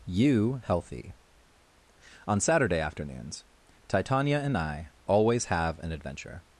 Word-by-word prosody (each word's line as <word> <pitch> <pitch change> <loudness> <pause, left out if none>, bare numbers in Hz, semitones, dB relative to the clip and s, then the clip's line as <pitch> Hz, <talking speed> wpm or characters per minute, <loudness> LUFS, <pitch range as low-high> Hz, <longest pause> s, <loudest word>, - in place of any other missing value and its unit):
You 120 +5 +2
healthy 85 -8 -4 1.1
On 105 0 +2
Saturday 100 - +3
afternoons 75 -5 -8 0.4
Titania 140 +2 +1
and 140 -2 -1
I 80 0 -5 0.2
always 115 +4 +4
have 80 -3 -1
an 85 0 -8
adventure. 75 -4 -11
95 Hz, 110 wpm, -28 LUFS, 80-125 Hz, 1.1 s, always